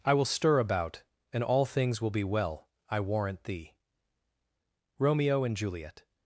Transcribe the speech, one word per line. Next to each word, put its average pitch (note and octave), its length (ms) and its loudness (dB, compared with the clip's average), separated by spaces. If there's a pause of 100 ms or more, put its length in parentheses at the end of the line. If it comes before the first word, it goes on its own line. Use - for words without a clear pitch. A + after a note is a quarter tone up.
I C#3+ 120 4
will C#3 100 4
stir D#3 320 2
about, F#2+ 460 -2 (280)
And A#2+ 120 -2
all B2+ 220 2
things B2 360 -2
will A2+ 80 0
be G#2 140 -2
well, F#2+ 440 -2 (220)
I G#2+ 120 -2
warrant G2 420 -2
thee. E2+ 320 -10 (1200)
Romeo C#3+ 460 2
and A#2 120 0
Juliet. F2+ 500 -6 (200)